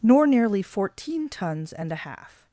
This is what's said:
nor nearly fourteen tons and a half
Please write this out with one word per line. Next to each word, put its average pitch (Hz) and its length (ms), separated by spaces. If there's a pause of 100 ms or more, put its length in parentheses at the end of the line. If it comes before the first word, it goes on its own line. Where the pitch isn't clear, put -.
nor 262 220
nearly 233 360
fourteen 302 680
tons 160 440
and 160 180
a 156 100
half - 540